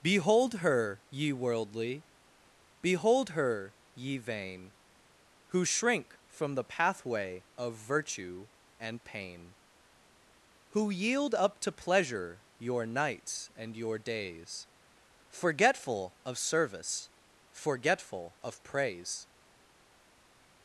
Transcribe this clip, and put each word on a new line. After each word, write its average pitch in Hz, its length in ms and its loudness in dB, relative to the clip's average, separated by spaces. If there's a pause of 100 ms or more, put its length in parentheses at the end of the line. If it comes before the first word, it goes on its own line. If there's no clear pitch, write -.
Behold 208 520 6
her, 123 560 2
ye 143 200 0
worldly! 120 760 -2 (760)
behold 208 480 4
her, 117 460 -2 (180)
ye 135 240 -4
vain! 95 560 -6 (760)
Who 180 140 2
shrink 220 640 0
from 143 300 -4
the 127 80 -2
pathway 110 840 -2 (100)
of 120 200 -6
virtue 110 720 -4 (320)
and 113 240 -8
pain! 90 520 -12 (1120)
Who 214 200 2
yield 233 460 2
up 190 240 2
to - 120 -2
pleasure 120 720 2 (120)
your 120 300 -2
nights 123 680 -4
and 113 220 -10
your 110 220 -4
days, 101 680 -6 (600)
Forgetful 143 960 2
of 127 140 -6
service, 110 720 -2 (420)
forgetful 127 920 -2
of - 220 -10
praise. 107 640 -4 (1400)